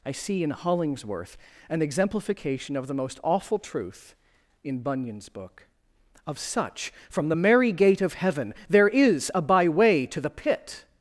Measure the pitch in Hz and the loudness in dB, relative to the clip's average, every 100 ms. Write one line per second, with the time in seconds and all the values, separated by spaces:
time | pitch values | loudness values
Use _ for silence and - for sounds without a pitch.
0 | 135 135 - 196 156 131 175 175 156 135 | -10 -10 -4 -2 -2 -2 -2 0 0 -4
1 | 107 92 90 - - - - 160 151 143 | -8 -8 -10 -18 -20 -20 -8 -2 -2 0
2 | 202 214 - 202 147 135 - 139 131 135 | -2 -2 -4 -6 -4 -6 -4 -6 -4 -6
3 | 131 - 160 185 - 208 - 147 92 - | -6 -6 -2 -2 0 -6 -4 -8 -8 -12
4 | - _ _ _ _ _ 147 127 127 135 | -20 _ _ _ _ _ -10 -6 -4 -4
5 | 123 104 - 101 92 - _ _ _ _ | -6 -10 -16 -16 -16 -20 _ _ _ _
6 | _ _ - 143 - 240 175 - - - | _ _ -12 -10 -6 -4 -4 -8 -14 -14
7 | - - 151 165 196 247 247 170 196 196 | -8 -4 -2 2 4 6 4 4 4 4
8 | 185 - 185 147 107 - - 202 208 247 | 0 0 -2 -2 -8 -10 2 4 6 6
9 | 277 156 - 190 147 185 175 156 226 165 | 4 4 0 -2 2 4 4 4 4 4
10 | 127 - 143 - 302 - - - _ _ | 0 -6 -6 -4 -2 -2 -4 -20 _ _